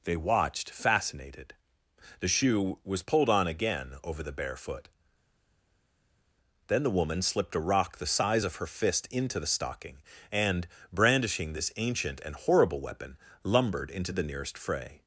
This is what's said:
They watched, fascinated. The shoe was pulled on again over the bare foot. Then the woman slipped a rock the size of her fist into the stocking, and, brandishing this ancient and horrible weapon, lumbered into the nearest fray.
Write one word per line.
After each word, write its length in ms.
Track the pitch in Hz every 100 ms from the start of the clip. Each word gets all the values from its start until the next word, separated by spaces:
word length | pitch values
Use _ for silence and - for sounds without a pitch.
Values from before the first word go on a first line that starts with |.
They 140 | 87 85
watched, 540 | 82 113 73 - -
fascinated. 800 | - 120 107 - 71 67 67 69 - _ _ _ _ - -
The 60 | 92
shoe 520 | - 135 107 95 - 95
was 160 | 95
pulled 280 | - 156 131
on 200 | 104 87
again 480 | 80 110 80 65 65
over 180 | - 78
the 100 | 73
bare 240 | 67 67 64
foot. 320 | - 64 - _ _ _ _ _ _ _ _ _ _ _ _ _ _ _ _ _ -
Then 140 | 113
the 160 | 143 92
woman 240 | 78 82
slipped 340 | 92 107 95 82
a 40 |
rock 380 | 80 98 90 -
the 80 | 87
size 400 | - 101 113
of 120 | 101 -
her 100 | 92
fist 420 | - 107 - -
into 300 | 123 127 -
the 60 | 73
stocking, 520 | - 64 62 - 69 - - -
and, 380 | 104 104 90 87 - -
brandishing 640 | 92 110 131 113 - 80
this 180 | 76 - -
ancient 440 | 117 113 73 69
and 120 | 76 73
horrible 440 | - 175 101 71
weapon, 380 | 65 - 67 67 - -
lumbered 480 | 92 117 123 92 71
into 220 | 95 90
the 120 | 90
nearest 320 | 76 71 - -
fray. 400 | - 73 62 -